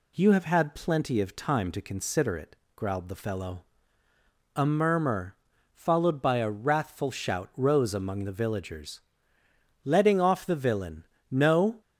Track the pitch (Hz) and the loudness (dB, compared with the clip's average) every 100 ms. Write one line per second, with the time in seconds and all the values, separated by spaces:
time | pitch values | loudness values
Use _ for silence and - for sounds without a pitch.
0 | _ - 202 196 160 175 151 - - 160 | _ 2 4 4 4 2 2 -4 -2 -2
1 | 139 117 98 - - 131 90 98 - 98 | 0 0 -2 -4 -2 0 0 -6 -8 -8
2 | - - 131 82 76 - _ _ 107 92 | -4 -2 -2 -4 -10 -20 _ _ -4 -4
3 | 90 95 - 95 92 90 _ _ _ _ | -8 -10 -8 -6 -8 -10 _ _ _ _
4 | _ _ _ _ _ - 143 151 160 170 | _ _ _ _ _ -2 0 2 2 2
5 | 151 101 90 _ _ _ _ _ - 170 | 0 -2 -6 _ _ _ _ _ 0 2
6 | 170 147 135 123 110 104 127 151 151 - | 2 0 0 0 -2 -2 0 0 -2 -6
7 | 139 - - 92 98 - 131 147 117 101 | -6 -4 -4 -4 -6 -2 2 4 2 -2
8 | 95 98 98 95 113 107 87 80 73 - | -4 -6 -6 -4 -4 -4 -8 -14 -14 -18
9 | _ _ _ _ _ _ _ _ 135 170 | _ _ _ _ _ _ _ _ 0 4
10 | 208 196 180 185 - 160 127 104 90 78 | 4 4 2 0 -2 -2 0 0 -4 -12
11 | - _ _ 131 151 160 208 226 _ | -18 _ _ 2 4 4 2 -2 _